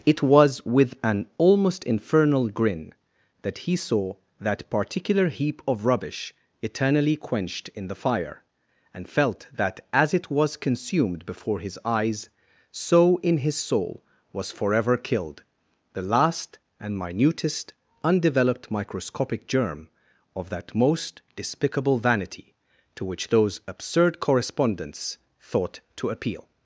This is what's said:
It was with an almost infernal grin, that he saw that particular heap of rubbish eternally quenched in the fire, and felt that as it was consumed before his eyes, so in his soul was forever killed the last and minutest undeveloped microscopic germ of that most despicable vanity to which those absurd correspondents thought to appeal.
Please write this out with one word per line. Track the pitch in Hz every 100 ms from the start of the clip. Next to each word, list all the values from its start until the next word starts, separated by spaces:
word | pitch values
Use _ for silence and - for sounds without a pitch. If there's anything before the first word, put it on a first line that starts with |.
It | - 151
was | 139 143 147 131
with | - 123 131 -
an | 113 101 - -
almost | 175 202 196 185
infernal | - 110 - 156 151 139 117
grin, | 104 113 82 78 _ _ _ _ _
that | 101 -
he | -
saw | 175 - 110 95 - _ _
that | 104 101 -
particular | 110 101 190 - 190 180
heap | - 147 - -
of | 113
rubbish | 113 120 78 - - _ _ _
eternally | 110 - 135 147 147
quenched | 151 - 113 90 - -
in | - 92
the |
fire, | 98 131 113 - - _ _ _ _ _
and | 92 90
felt | - 139 95 -
that | 131 98 - _
as | 131 151
it | 131 -
was | 143 151 -
consumed | 139 123 - 175 107 87
before | - 92 - 98
his | 92 -
eyes, | 113 113 110 110 - _ _ _ _
so | - - 170 175 180
in | 175 160
his | 143 147
soul | - 117 85 82 _ _ _
was | 98 95
forever | - 101 107 113 123
killed | - 113 80 71 _ _ _ _ _
the | 95
last | 92 117 160 165 - - _ _
and | 104 98
minutest | 90 90 143 165 156 - - _ _ _
undeveloped | 156 185 160 131 127 120 -
microscopic | 107 101 95 - - 131 113
germ | - 135 107 73 80 _ _ _ _ 95
of | 87
that | 90 -
most | 107 127 160 - - _
despicable | - - - 143 - 135 127
vanity | 120 113 90 - _ _ _ _ _
to | -
which | 92 90 -
those | 113 107 - -
absurd | - - 165 175 165
correspondents | - 131 - - 127 87 76 - - - _ _
thought | - 110 90 - _ -
to | 113
appeal. | 113 123 80 _ _